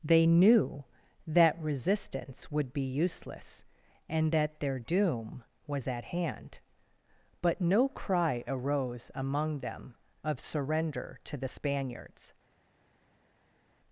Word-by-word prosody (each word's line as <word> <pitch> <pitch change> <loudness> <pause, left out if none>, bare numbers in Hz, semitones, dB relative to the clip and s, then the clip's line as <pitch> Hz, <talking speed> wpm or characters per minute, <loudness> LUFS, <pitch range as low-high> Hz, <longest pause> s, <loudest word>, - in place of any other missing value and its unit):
They 165 +1 +6
knew 170 - +6 0.4
that 165 0 +5
resistance 145 - -1
would 145 -4 -1
be 145 - -1
useless 140 +7 -3 0.5
and 160 0 +1
that 155 -1 +1
their 135 -2 -2
doom 125 - -1 0.2
was 140 -3 -3
at 120 -2 -3
hand, 170 -2 -5 0.8
but 175 +1 +2
no 205 +10 +4
cry 170 - 0
arose 130 -2 -2
among 145 +2 -2
them 125 - -8 0.3
of 150 -4 -2
surrender 155 +1 -2
to 145 - -5
the 130 0 -4
Spaniards. 135 -2 -5
150 Hz, 110 wpm, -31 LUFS, 135-165 Hz, 0.8 s, They